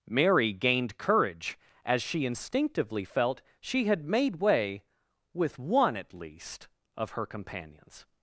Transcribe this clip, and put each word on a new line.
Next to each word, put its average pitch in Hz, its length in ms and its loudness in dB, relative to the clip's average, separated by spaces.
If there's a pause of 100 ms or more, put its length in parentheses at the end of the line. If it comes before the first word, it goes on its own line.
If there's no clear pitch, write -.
Mary 131 460 4
gained 123 440 0
courage 113 600 0 (280)
as 123 160 2
she 156 240 -2
instinctively 120 760 -2
felt 123 380 -2 (180)
she 254 260 -2
had 196 200 2
made 214 320 0
way 117 460 2 (500)
with 165 280 -2
one 170 380 2
at 92 160 -10
least 82 560 -14 (280)
of - 140 -4
her 110 140 -4
companions. 87 800 -12 (180)